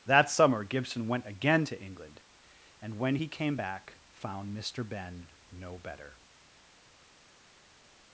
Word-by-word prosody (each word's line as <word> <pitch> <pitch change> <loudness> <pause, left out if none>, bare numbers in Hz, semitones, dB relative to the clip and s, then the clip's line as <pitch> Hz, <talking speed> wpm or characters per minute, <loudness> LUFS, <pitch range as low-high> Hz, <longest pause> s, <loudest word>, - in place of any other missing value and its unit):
That 140 +4 +8
summer 145 -7 +6
Gibson 125 +1 -4
went 125 -1 -2
again 150 +11 +3
to 140 - -8
England, 95 -2 -16 0.6
and 105 +1 -10
when 130 +5 0
he 155 +3 -2
came 150 -1 -2
back 95 -6 -7
found 100 +1 -9
Mister 110 +4 -6
Ben 90 -5 -11 0.2
no 90 0 -14
better. - - -14
110 Hz, 125 wpm, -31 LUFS, 95-135 Hz, 0.6 s, That